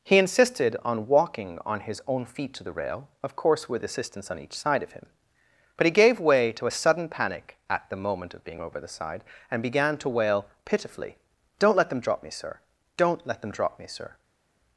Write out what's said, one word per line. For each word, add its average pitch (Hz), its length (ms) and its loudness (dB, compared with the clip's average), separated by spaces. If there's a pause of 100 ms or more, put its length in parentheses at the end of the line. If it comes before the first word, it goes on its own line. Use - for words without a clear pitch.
He 196 140 6
insisted 190 640 4
on 110 240 -2
walking 123 580 2
on 104 160 -4
his 107 260 -10
own 127 180 -2
feet 135 300 -10
to - 80 -16
the 90 80 -10
rail 80 360 -6 (160)
of - 120 -8
course 156 340 2
with 120 140 -4
assistance - 480 -8
on 85 80 -8
each - 180 -14
side 139 260 0
of - 100 -14
him. - 120 -18 (720)
But 160 80 4
he 165 60 4
gave 214 280 6
way 135 340 4
to - 140 -4
a 113 40 2
sudden 160 380 2
panic 95 500 -6 (120)
at - 200 -2
the 101 60 -6
moment 95 380 -6
of 85 100 -20
being 82 180 -12
over 82 200 -8
the - 80 -16
side 80 340 -10 (280)
and 117 120 -2
began 143 360 0
to 147 100 -6
wail 104 400 0 (160)
pitifully: - 540 -6 (420)
"Don't 202 160 6
let 170 120 4
them 131 120 -4
drop - 200 -2
me, 78 100 -16
sir. - 280 -12 (380)
Don't 175 280 0
let - 180 -6
them 104 100 -8
drop - 260 -2
me, 85 80 -16
sir!" - 300 -14 (600)